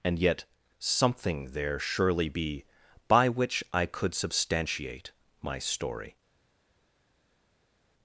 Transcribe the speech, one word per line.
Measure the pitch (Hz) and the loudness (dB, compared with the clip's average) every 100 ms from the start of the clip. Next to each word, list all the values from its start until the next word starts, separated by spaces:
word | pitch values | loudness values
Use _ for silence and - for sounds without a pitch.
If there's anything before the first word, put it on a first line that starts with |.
And | 90 85 | 0 4
yet | 87 82 - _ _ _ | 2 2 -6 _ _ _
something | - - 127 123 95 76 67 | -4 2 2 2 -4 -4 -6
there | 69 73 73 | -4 -4 -4
surely | - - 92 85 80 | -4 2 2 4 0
be | 85 78 71 - _ _ - _ | -2 -4 -6 -10 _ _ -20 _
by | 113 127 | 6 6
which | 120 123 - - | 2 0 -2 -2
I | 90 87 | -2 -2
could | - 98 | -2 -2
substantiate | - 85 - - 82 80 - 67 71 - _ _ _ | -2 -4 -2 0 0 -2 -6 -8 -10 -16 _ _ _
my | 71 67 | -8 -6
story. | - - 65 57 52 _ _ _ _ _ _ _ _ _ _ _ _ _ _ _ _ _ _ _ | -4 -4 -4 -6 -10 _ _ _ _ _ _ _ _ _ _ _ _ _ _ _ _ _ _ _